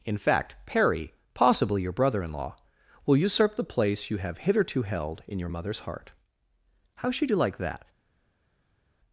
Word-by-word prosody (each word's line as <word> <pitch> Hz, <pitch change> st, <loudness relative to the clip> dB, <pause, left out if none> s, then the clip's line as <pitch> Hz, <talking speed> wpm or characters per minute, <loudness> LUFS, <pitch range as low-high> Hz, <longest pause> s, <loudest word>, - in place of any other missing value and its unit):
In 105 Hz, -2 st, -2 dB
fact, 100 Hz, -, +1 dB
Perry, -, -, +1 dB, 0.2 s
possibly 100 Hz, -1 st, +4 dB
your 90 Hz, 0 st, -3 dB
brother 105 Hz, 0 st, +1 dB
in 85 Hz, -, -7 dB
law 70 Hz, -3 st, -8 dB, 0.5 s
will 140 Hz, -1 st, +6 dB
usurp 205 Hz, +6 st, +3 dB
the -, -, -2 dB
place 105 Hz, -, -1 dB
you 105 Hz, -, -2 dB
have 90 Hz, -3 st, -7 dB
hitherto 195 Hz, -, +1 dB
held 80 Hz, -7 st, -6 dB
in 100 Hz, -2 st, -6 dB
your 85 Hz, -1 st, -5 dB
mother's 85 Hz, +6 st, -6 dB
heart. -, -, -11 dB, 0.8 s
How 250 Hz, -, -2 dB
should 270 Hz, 0 st, 0 dB
you 215 Hz, -, +3 dB
like 125 Hz, -, +1 dB
that -, -, -6 dB
105 Hz, 165 wpm, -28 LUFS, -, 0.8 s, will